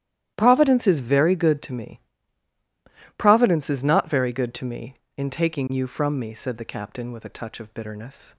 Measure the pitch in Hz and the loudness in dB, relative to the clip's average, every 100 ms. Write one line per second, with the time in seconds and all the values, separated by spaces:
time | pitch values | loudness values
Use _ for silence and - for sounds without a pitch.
0 | _ _ _ - 220 254 277 254 208 156 | _ _ _ 2 4 6 6 4 4 0
1 | 117 139 160 180 165 147 - 123 110 - | 2 2 4 2 2 0 -4 -8 -8 -16
2 | _ _ _ _ _ _ _ _ _ _ | _ _ _ _ _ _ _ _ _ _
3 | - - 208 220 233 165 143 135 139 170 | -20 2 6 6 6 2 0 -2 2 2
4 | - 139 127 120 120 - 127 120 117 _ | 2 -2 -2 -2 -4 -4 -8 -8 -12 _
5 | _ - 139 - 165 156 131 131 131 - | _ -6 -6 -2 -2 0 -2 -2 -4 -2
6 | 147 143 113 110 135 113 117 110 101 - | -2 -2 -6 -6 -8 -6 -8 -8 -8 -8
7 | 120 117 104 - 113 - 107 - 107 104 | -8 -10 -12 -10 -12 -10 -12 -10 -10 -10
8 | 120 - - | -12 -16 -20